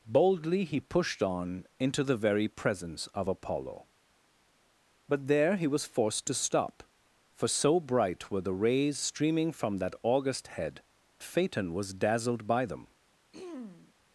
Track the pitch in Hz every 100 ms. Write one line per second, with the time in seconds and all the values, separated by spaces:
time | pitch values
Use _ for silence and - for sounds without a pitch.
0 | 113 123 185 185 165 185 180 139 - 175
1 | 175 - 95 90 90 92 - _ 131 139
2 | 139 120 107 104 107 - 131 92 87 76
3 | - - 95 92 - 80 65 50 - _
4 | _ _ _ _ _ _ _ _ _ _
5 | - 143 135 147 156 202 156 143 - -
6 | 107 - - 127 - 156 101 _ - _
7 | _ _ _ - 120 - 143 175 143 123
8 | 98 85 - 98 92 92 110 131 143 139
9 | - - 151 160 160 - 113 98 92 -
10 | 113 135 135 - - - 78 - _ _
11 | _ _ - - 185 - 92 85 98 95
12 | 107 117 117 120 107 117 123 67 - _
13 | _ _ _ - 359 285 220 170 - _
14 | _